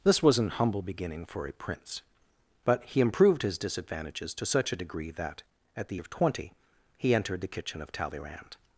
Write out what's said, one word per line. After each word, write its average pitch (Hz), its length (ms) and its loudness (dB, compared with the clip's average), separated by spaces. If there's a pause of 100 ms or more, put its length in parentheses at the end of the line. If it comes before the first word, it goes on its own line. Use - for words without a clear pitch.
This 196 200 4
was 135 160 8
an 107 100 2
humble 107 320 0
beginning 87 460 -8
for - 180 -8
a 69 80 -8
"prince." - 480 -10 (640)
But 120 200 4
he - 160 2
improved 156 420 6
his 98 160 -2
disadvantages 80 760 -6
to - 140 -6
such - 260 2
a 90 80 -6
degree 82 300 -6
that, 78 320 -8 (320)
at 113 140 -8
the 90 120 -6
of 85 100 -10
twenty, - 460 -2 (420)
he 123 180 2
entered 98 280 0
the 95 100 -8
kitchen 80 300 -8
of 73 100 -12
Talleyrand. 73 640 -8 (220)